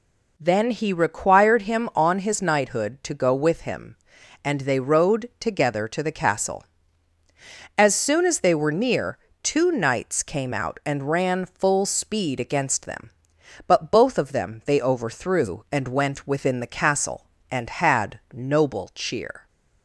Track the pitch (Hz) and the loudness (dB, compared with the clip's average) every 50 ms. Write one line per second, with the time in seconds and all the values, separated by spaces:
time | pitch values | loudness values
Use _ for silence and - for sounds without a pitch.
0 | _ _ _ _ _ _ _ _ 151 175 180 202 220 247 226 - 226 202 185 165 | _ _ _ _ _ _ _ _ 0 2 2 2 2 0 -2 -2 -2 -2 0 0
1 | 165 156 - - - 202 185 196 208 214 226 233 196 202 226 226 233 220 _ 151 | 0 0 -2 -2 4 6 6 8 8 6 4 2 0 -2 -4 -4 -4 -2 _ 2
2 | 156 170 180 196 185 220 208 - 190 170 156 147 131 - - 117 107 107 127 - | 2 2 2 0 -2 -4 -4 -2 0 0 0 0 -2 -2 -4 -4 -4 -4 -6 -10
3 | - - 147 143 131 127 131 139 143 165 160 - - 127 90 60 - 110 120 _ | -10 -12 -6 0 0 0 2 2 2 0 0 0 -6 -10 -10 -10 -12 -18 -20 _
4 | _ _ _ - - - - _ - 139 143 139 135 139 135 135 127 135 156 156 | _ _ _ -20 -20 -20 -20 _ -6 -4 -4 -2 -2 0 0 0 2 2 4 4
5 | 170 185 220 220 240 - _ _ - 233 196 - 139 123 107 107 107 113 - - | 4 4 2 0 -2 -10 _ _ -6 -6 0 0 0 0 0 -2 -6 -4 -6 -6
6 | 143 156 151 - 143 113 104 107 - - - 50 _ _ _ _ _ _ _ _ | -6 -6 -6 2 2 2 2 2 -4 -8 -8 -12 _ _ _ _ _ _ _ _
7 | _ _ _ _ _ _ _ _ - - - - - - _ - 214 208 196 - | _ _ _ _ _ _ _ _ -20 -20 -20 -20 -20 -6 _ 4 6 6 4 2
8 | - - 294 339 359 359 302 - - 180 170 151 151 151 151 180 240 262 208 135 | 0 0 2 2 2 2 0 2 2 2 2 4 2 0 0 0 0 0 0 0
9 | 92 90 - _ _ _ _ _ - - - 294 339 359 339 240 165 135 123 107 | -2 -4 -8 _ _ _ _ _ -8 -2 0 2 2 2 2 2 2 0 0 0
10 | - _ - - - - - 147 131 127 120 98 90 80 - - _ 147 143 143 | -4 _ -8 -8 -8 -6 -6 -6 -4 -4 -4 -4 -4 -6 -8 -8 _ -6 -6 -4
11 | 135 143 160 175 185 185 185 185 185 - _ _ - 190 190 190 196 196 - - | -2 -2 -2 0 0 0 -2 -2 -4 -8 _ _ 0 2 2 2 0 -2 -4 -6
12 | - _ 214 220 190 151 131 - 123 _ 147 143 135 135 - - - - - - | -6 _ -4 -4 -2 -2 -4 -4 -4 _ -2 -4 -2 -2 -6 -6 -6 -10 -12 -12
13 | - - _ _ _ _ _ _ _ - - - - - 180 - 165 - - 220 | -14 -18 _ _ _ _ _ _ _ -20 -20 -20 2 2 2 2 4 4 6 6
14 | 247 269 - - 147 - 135 123 95 - 117 113 _ - 143 139 120 135 131 117 | 6 6 4 -2 -4 -2 -4 -4 -4 -4 -10 -10 _ 0 0 2 2 0 -2 -2
15 | 117 113 - - - 180 190 175 127 95 82 - _ _ - 143 131 127 123 139 | -4 -8 -8 -8 -4 -2 0 0 0 -2 -4 -10 _ _ -4 -4 -4 -2 -2 -2
16 | 139 139 139 - - - 139 135 - 143 127 123 120 - - - 175 151 147 - | -2 -2 -4 -8 -4 -4 -4 0 0 -2 -2 -2 -6 -8 -6 0 0 0 0 0
17 | - - 64 - _ _ _ _ _ _ 131 127 120 113 - - 180 160 135 117 | -4 -6 -8 -12 _ _ _ _ _ _ -6 -6 -6 -8 -6 0 2 4 4 4
18 | 101 - - - _ _ - - 143 131 147 156 156 131 123 101 92 98 _ - | 0 -2 -8 -18 _ _ -14 -10 -4 0 2 2 2 0 -2 -8 -10 -10 _ -10
19 | - - 131 107 71 - - - _ _ _ _ _ _ _ _ | -8 -8 -6 -8 -8 -10 -14 -16 _ _ _ _ _ _ _ _